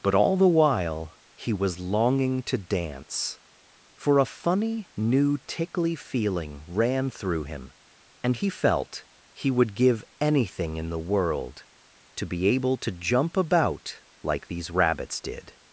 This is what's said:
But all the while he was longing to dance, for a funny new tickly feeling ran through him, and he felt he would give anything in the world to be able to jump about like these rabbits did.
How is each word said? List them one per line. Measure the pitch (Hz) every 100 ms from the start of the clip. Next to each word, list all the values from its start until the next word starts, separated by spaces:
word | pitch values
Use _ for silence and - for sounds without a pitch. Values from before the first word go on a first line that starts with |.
But | 101
all | 95 104
the | 190 190
while | 160 151 110 85 78 80 - _
he | - -
was | 98 95 87
longing | 90 104 120 135 131 131
to | - 120
dance, | 95 92 82 69 71 - - - _ _ _ _ _
for | _ 147 143
a |
funny | 131 - 170 190 220 226 190
new | - 110 131 143 143
tickly | - - 165 - 170
feeling | 170 - 123 104 90 78 73
ran | 76 90 117 131 135
through | - 95 82
him, | 73 73 65 _ _ _ _ _
and | 123
he | 123 202
felt | - 131 78 - - - _ _
he | - 139
would | 123 117
give | 101 127 113 - _
anything | 151 147 110 - 82 80
in | 82
the | 82
world | 82 101 87 73 64 - - _ _ _ _
to | -
be | 87 87 95
able | 131 127 131
to | -
jump | 90 87 123 165 196
about | 165 175 113 73 - - _ _
like | 80 73 -
these | 87 82
rabbits | 85 85 73 64 -
did. | 67 64 - - _